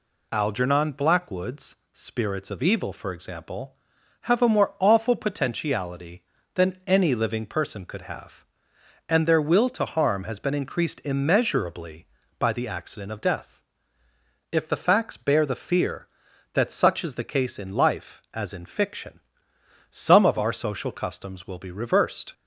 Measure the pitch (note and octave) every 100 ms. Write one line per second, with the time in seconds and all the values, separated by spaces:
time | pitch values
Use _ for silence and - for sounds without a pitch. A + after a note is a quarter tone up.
0 | _ _ _ A2 G#2 G#2+ B2+ C#3+ D3+ C#3
1 | C#3+ F3 - F#2 F#2+ D3 - - _ -
2 | - - G#2+ G2 - F#2+ D3 G#3+ A2 -
3 | G2+ F2+ - E2 - F#2+ C3+ _ _ _
4 | _ _ - A#3+ A#3+ G#3+ G3+ - G3 A3
5 | - A#3+ G#3+ - C3 A2+ D3+ A2+ F2+ F2
6 | F2 F2 _ _ _ - F#3 F#3 - F#3+
7 | F3 A#2 A2 A2 A2 D#3 D3 G#2 F#2 F#2+
8 | - - - - _ _ _ _ _ _
9 | - D#3+ D#3+ D#3+ D3 F3+ B3 - - -
10 | C3+ G2 F#2+ A2 C#3 C#3+ C3+ - E3+ -
11 | - C#3 C#3 G3 A#3 B2+ F2 E2+ E2 D#2+
12 | - _ _ _ A#2 A2+ A#2+ F2+ - -
13 | G2 G#2+ - D3 - - _ _ _ _
14 | _ _ _ _ _ E3 - D3 - G#3
15 | A3+ - - D3+ C#3+ B2+ - F3+ A#2 D#2+
16 | - _ _ _ _ - A#2+ - F#3 F#3
17 | D#3+ C3+ - C#3+ B2+ - F#2+ G#2 D3+ F2
18 | - - _ A2+ G2+ F2+ F2 - G3+ -
19 | - - _ _ _ _ _ _ _ -
20 | - F#3 F#3+ G#2+ G#2+ - A2 G2+ C3 -
21 | F#2 - F#2+ F#2 - F2+ F#2 F2+ A#2 G3
22 | - - - -